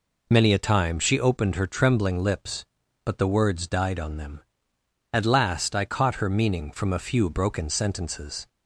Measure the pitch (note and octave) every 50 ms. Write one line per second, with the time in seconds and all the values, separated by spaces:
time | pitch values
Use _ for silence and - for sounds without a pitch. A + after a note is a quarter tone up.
0 | _ _ _ _ _ _ A#2+ A2+ A2 G#2+ G2+ F#2 - - G#2+ G2+ F2 E2 E2 D#2+
1 | - - C3+ - A#2+ B2+ B2 - A2 G2 F2 F2 F#2+ F2+ - - C3+ C3 C3 A2
2 | G2+ F#2+ F2+ F2+ F2+ G2+ F#2+ - _ - - - - _ _ _ _ _ _ _
3 | _ - G2+ - G2+ G2 G2 A2 A2 G#2 F#2 E2+ F2 - - F#2 F#2 F#2 F#2+ E2+
4 | D#2 D#2+ D2+ D2+ D2+ D2 D2+ D2+ _ _ _ _ _ _ _ _ _ _ _ _
5 | _ _ - A#2 G#2 A2+ B2 C#3 A#2+ F#2+ E2+ - - - - G2+ G2 - - -
6 | C3+ B2+ - - A2 G2 G2 G#2 A2+ G#2+ F#2 E2 D2+ D#2 - - G#2+ F#2+ F#2 E2+
7 | - - - B2 G#2 E2+ D#2 F#2 F#2 G#2 - - E2 D#2 - - G#2+ G2+ F#2+ -
8 | F2+ D#2+ - - D#2 D2 - - - _ _ _ _